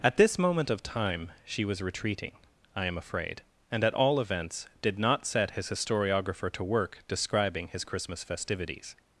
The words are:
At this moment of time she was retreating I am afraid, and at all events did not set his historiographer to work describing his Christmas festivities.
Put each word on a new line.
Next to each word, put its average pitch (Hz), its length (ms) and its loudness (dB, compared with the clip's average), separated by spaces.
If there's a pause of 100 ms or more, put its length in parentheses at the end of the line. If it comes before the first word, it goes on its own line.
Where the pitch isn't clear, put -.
At 127 140 6
this 214 220 6
moment 170 320 2
of 107 100 0
time 92 500 -2 (140)
she - 180 -2
was 101 160 0
retreating 98 520 -4 (440)
I 95 120 0
am 87 100 -2
afraid, 82 460 -6 (260)
and 113 140 2
at 110 100 4
all 139 260 4
events 92 480 -4 (140)
did 101 160 2
not 113 300 2
set 107 240 0
his - 180 -6
historiographer 98 840 0
to - 100 -6
work 98 440 -2
describing 95 600 0
his 90 160 -8
Christmas - 400 -6
festivities. 90 720 -6 (240)